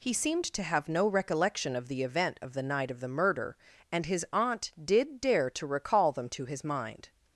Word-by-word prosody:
He 255 -2 -1
seemed 320 +9 +1
to 205 - -3
have 155 -3 0
no 175 +6 +3
recollection 185 -7 +1
of 125 0 -5
the 135 -1 -4
event 155 +5 0
of 130 - -11
the 135 -1 -3
night 135 -1 -1
of 125 -1 -9
the 130 - -5
murder, 175 +9 +1 0.4
and 170 -1 -1
his 180 -2 0
aunt 230 +3 +1
did 245 - +3
dare 250 - +3
to 155 - -6
recall 150 +6 +3
them 130 -3 -7
to 135 - -6
his 140 0 -8
mind. 140 -8 -5
160 Hz, 210 wpm, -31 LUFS, 135-200 Hz, 0.4 s, no